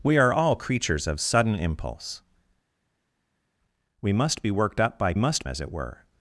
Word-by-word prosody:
We 150 +2 +4
are 125 -3 +6
all 160 0 +3
creatures 115 - -2
of 75 -2 -3
sudden 115 +5 +3
impulse. 85 -5 -6 1.8
We 100 - 0
must 145 +9 +1
be 110 - -1
worked 105 +2 -1
up 115 +1 +1
by 95 -4 0
must, 145 - +1
as 65 - -7
it - - -9
were. - - -10
110 Hz, 165 wpm, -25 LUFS, 95-130 Hz, 1.8 s, are